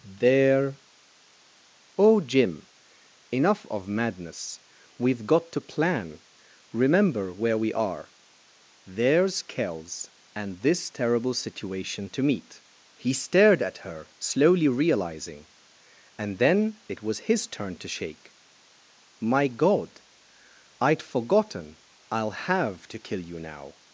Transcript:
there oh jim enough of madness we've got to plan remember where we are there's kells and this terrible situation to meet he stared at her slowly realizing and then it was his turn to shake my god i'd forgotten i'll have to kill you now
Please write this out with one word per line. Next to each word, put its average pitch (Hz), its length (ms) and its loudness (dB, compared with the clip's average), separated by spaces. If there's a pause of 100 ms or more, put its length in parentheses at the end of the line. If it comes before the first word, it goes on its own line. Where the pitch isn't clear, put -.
there 135 760 2 (1160)
oh 214 240 6
jim 117 460 2 (640)
enough 170 380 0
of 98 180 -6
madness 101 720 -6 (380)
we've 120 280 0
got 165 260 2
to 143 100 -4
plan 117 600 -4 (500)
remember 127 640 2
where 110 240 0
we 110 160 0
are 92 400 -4 (720)
there's 139 580 0
kells 87 680 -8 (260)
and 98 260 -8
this 165 280 0
terrible 120 460 0
situation 95 760 -8
to - 140 -4
meet 131 400 -2 (320)
he 127 180 -2
stared 185 480 4
at 95 180 -4
her 80 380 -14
slowly 160 500 4
realizing 90 760 0 (720)
and 104 220 -6
then 208 480 2
it - 160 -8
was 107 260 -4
his 214 160 2
turn 95 300 -8
to - 120 -14
shake - 460 -10 (880)
my 131 280 2
god 127 540 0 (800)
i'd 147 220 2
forgotten 120 720 -2 (360)
i'll 110 200 -2
have 127 580 -4
to 110 120 -12
kill 101 200 -6
you 85 180 -10
now 76 420 -14 (140)